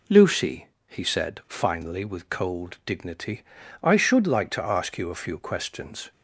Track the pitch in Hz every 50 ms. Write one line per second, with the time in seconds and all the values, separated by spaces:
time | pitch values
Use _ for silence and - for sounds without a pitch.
0 | _ _ 202 208 202 175 - - - - 64 - - _ _ _ _ _ - -
1 | 90 - - 90 80 82 - - - _ - - - 95 85 85 80 82 85 95
2 | 101 107 98 85 - _ - - 98 92 90 87 87 90 - - _ - 98 82
3 | - 87 82 - - - 107 - _ _ - - - - - - - - 202 208
4 | - - 254 262 208 180 127 107 95 - - - 90 104 101 90 92 - - -
5 | 95 85 85 - - - 85 78 - - 104 87 - - - - 69 78 - -
6 | - - _ _